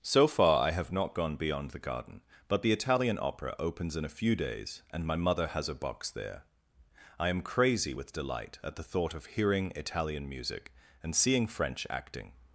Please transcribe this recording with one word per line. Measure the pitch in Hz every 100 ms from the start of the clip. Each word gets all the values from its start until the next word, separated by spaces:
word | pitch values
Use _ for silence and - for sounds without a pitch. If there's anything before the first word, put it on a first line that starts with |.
So | - 135 151
far | - 87 71
I | 71
have | 85 85
not | 92 95
gone | - 80
beyond | 73 78 71 69
the | -
garden; | 67 62 - 50 _ - _
but | 98
the | 113
Italian | 107 131 127 123 104
opera | 69 - 67 -
opens | 82 - 85
in | 78
a | 76
few | - 113
days, | 101 67 53 52 - _
and | 87
my | 80
mother | 80 87 87
has | 80 80 73
a |
box | 69 67 60 -
there. | 53 50 50 - _ _ _ - - - -
I | 87
am | 90
crazy | 87 - 127 117 76
with | 65 67
delight | 82 69 60 53 -
at | - 76
the |
thought | 80 92 82
of | 82 -
hearing | - 104 98 95
Italian | - 71 82 78 76 69
music | 65 62 - - - - _
and | 80 80
seeing | 127 131 110
French | - 69 64 -
acting. | 65 - 62 50 - -